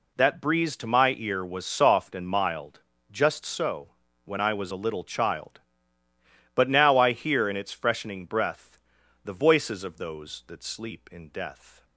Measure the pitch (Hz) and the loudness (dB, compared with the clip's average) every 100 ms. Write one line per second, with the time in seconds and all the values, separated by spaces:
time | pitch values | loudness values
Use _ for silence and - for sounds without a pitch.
0 | _ - 135 - 147 165 165 - 113 123 | _ 0 0 2 -2 0 -2 -6 0 2
1 | 131 131 107 98 90 92 - - 139 98 | 2 0 -6 -6 -6 -8 -8 2 4 4
2 | - 95 90 98 92 80 73 - _ _ | 0 -10 -2 0 0 -4 -10 -20 _ _
3 | _ 101 147 - - - 156 80 69 _ | _ 0 0 0 -10 -6 -4 -4 -10 _
4 | _ _ - 98 104 104 92 95 110 101 | _ _ -10 -2 -2 -2 -6 -4 -4 -4
5 | 85 - 110 80 - - _ _ _ _ | -8 -2 -2 -2 -8 -20 _ _ _ _
6 | _ _ _ _ _ - 131 139 147 131 | _ _ _ _ _ 0 4 6 6 6
7 | 123 117 156 135 104 98 101 - 120 113 | 4 2 -2 0 2 -2 -6 -4 -2 -2
8 | 113 95 87 110 95 80 _ _ _ _ | -6 -10 -4 -2 -2 -4 _ _ _ _
9 | _ _ - 92 151 156 - 98 95 80 | _ _ -14 0 4 4 2 -8 -8 -8
10 | 87 78 76 - - 85 - - 113 85 | -8 -8 -12 -16 -16 -14 -12 -10 -12 -12
11 | - 87 78 95 85 67 - _ _ | -18 -18 -14 -8 -8 -10 -20 _ _